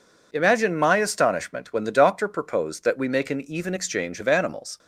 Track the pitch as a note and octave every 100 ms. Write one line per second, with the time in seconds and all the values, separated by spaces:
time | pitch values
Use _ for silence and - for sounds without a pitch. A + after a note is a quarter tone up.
0 | _ _ _ D3 F3 A#3 A3 D#3+ D3+ G3
1 | G#3 - C3 F2+ - B2+ B2+ A2+ A2 A#2+
2 | D#3 G3 G#3 F#3 - G#2+ D#2 D#2 - C3
3 | C3 C3 C#3 C#3 C#3 D#3 F3+ F#3 F#3 G#2
4 | F2 F2 A2 D#3+ D#3 - - -